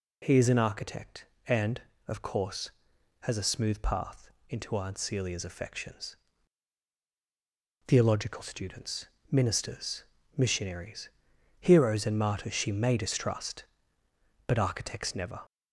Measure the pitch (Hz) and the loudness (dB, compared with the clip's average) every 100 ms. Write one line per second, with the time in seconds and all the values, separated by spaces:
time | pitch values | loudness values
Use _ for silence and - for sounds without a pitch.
0 | _ _ - 135 120 123 113 104 - - | _ _ 4 6 8 6 4 -2 -8 -10
1 | - - - _ - 117 107 120 - _ | -12 -18 -20 _ 0 0 2 -4 -10 _
2 | - 107 - 110 95 - - _ _ _ | -10 -8 -4 -4 -4 -6 -12 _ _ _
3 | _ _ - 110 98 - 110 104 - 95 | _ _ -4 -2 -2 0 -2 0 -2 -2
4 | - - - _ _ 117 - 107 95 95 | -6 -14 -20 _ _ -10 -4 -4 -4 -8
5 | - 101 92 87 87 - - - - - | -6 -4 -4 -6 -10 -10 -10 -10 -12 -12
6 | - - _ _ _ _ _ _ _ _ | -14 -14 _ _ _ _ _ _ _ _
7 | _ _ _ _ _ _ _ _ - 131 | _ _ _ _ _ _ _ _ 4 6
8 | 113 107 - - - - 92 - - - | 6 4 0 -10 -12 -10 -10 -10 -10 -10
9 | - _ _ 139 123 - - 120 - - | -12 _ _ 2 2 0 -4 -10 -10 -10
10 | - _ _ - 120 - 98 87 92 - | -14 _ _ 0 0 0 -4 -8 -12 -14
11 | - _ _ _ _ _ - 175 117 107 | -16 _ _ _ _ _ 8 8 8 2
12 | 110 107 104 98 107 - - 101 123 120 | 0 0 0 0 -4 -4 -4 0 2 0
13 | - - - - - - - _ _ _ | -2 -4 -4 -6 -8 -12 -18 _ _ _
14 | _ _ _ _ - 113 95 - - - | _ _ _ _ -2 0 0 -2 -10 -8
15 | - - 90 - - _ _ | -8 -6 -8 -10 -16 _ _